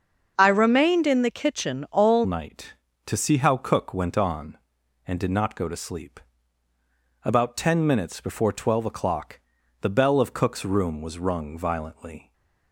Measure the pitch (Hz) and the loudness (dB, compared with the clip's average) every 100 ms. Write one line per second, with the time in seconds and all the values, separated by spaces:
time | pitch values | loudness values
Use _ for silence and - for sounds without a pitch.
0 | _ _ _ - 196 202 226 247 320 359 | _ _ _ 4 4 6 4 4 4 4
1 | 302 262 240 - - - 156 131 143 180 | 2 2 0 -2 -4 -2 -6 -6 -2 2
2 | 214 233 226 85 76 - - - _ _ | 4 4 2 -2 -6 -16 -20 -20 _ _
3 | - 113 - 143 151 131 - 139 - 92 | -6 -4 0 4 4 2 0 -2 0 -4
4 | 87 - 95 76 76 - _ _ _ _ | -2 0 0 -2 -10 -18 _ _ _ _
5 | - 92 92 98 107 - 85 85 - 85 | -8 -4 -2 0 -2 -4 -6 -6 -10 -12
6 | 73 - _ _ _ _ _ _ _ _ | -12 -20 _ _ _ _ _ _ _ _
7 | _ _ - 120 120 - 165 165 156 123 | _ _ 0 0 0 -2 0 2 2 2
8 | 82 - - - 107 - - 113 113 - | -2 -8 -10 -2 -2 0 -2 0 -2 -4
9 | 95 78 - - _ _ _ _ 101 101 | -2 -2 -8 -20 _ _ _ _ -2 2
10 | 135 143 113 - 123 - 101 101 87 78 | 4 2 0 0 -2 -2 -2 0 0 -4
11 | 80 85 90 87 76 80 85 82 80 - | -10 -4 -4 -2 -6 -4 -4 -2 -6 -12
12 | 85 78 _ _ _ _ _ | -16 -16 _ _ _ _ _